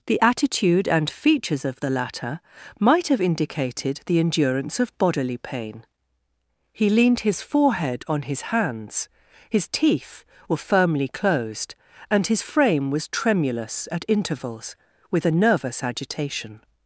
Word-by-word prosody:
The - - +2
attitude 225 -6 +3
and 160 -2 +2
features 275 - +1
of 135 -3 -5
the 140 - -3
latter 125 +3 -4 0.4
might 305 +11 +4
have 275 -7 +3
indicated 150 -5 -2
the 170 -2 +2
endurance 150 - 0
of 245 -2 -1
bodily 140 -10 0
pain; 115 -3 -9 0.9
he 215 -1 +1
leaned 240 +3 +5
his 210 -4 0
forehead 235 - +1
on 150 -2 -2
his 140 0 -5
hands, 120 - -2 0.4
his 215 -5 0
teeth 310 +1 0 0.2
were - - 0
firmly 170 -8 +2
closed 130 - -2 0.3
and 205 -3 +3
his 225 -2 +1
frame 160 - +2
was 150 +2 -2
tremulous 130 - -1
at 170 0 -5
intervals 145 - -3 0.4
with 175 -4 0
a 170 - +4
nervous 160 - +2
agitation. 125 -3 -5
160 Hz, 135 wpm, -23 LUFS, 130-215 Hz, 0.9 s, leaned